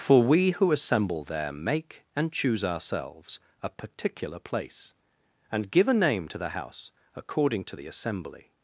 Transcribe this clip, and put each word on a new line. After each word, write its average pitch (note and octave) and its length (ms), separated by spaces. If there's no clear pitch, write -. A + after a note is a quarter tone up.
For C3 220
we F3 260
who F3+ 220
assemble G#2 520
there D2+ 280
make G2+ 520
and D#3 160
choose A2+ 340
ourselves D#2+ 760
a G2+ 80
particular - 680
place, - 560
and G#2 180
give F#3 180
a C4 60
name C3 360
to E2+ 100
the E2+ 100
house E2 420
according B2 500
to - 100
the C#2+ 120
assembly. D#2 640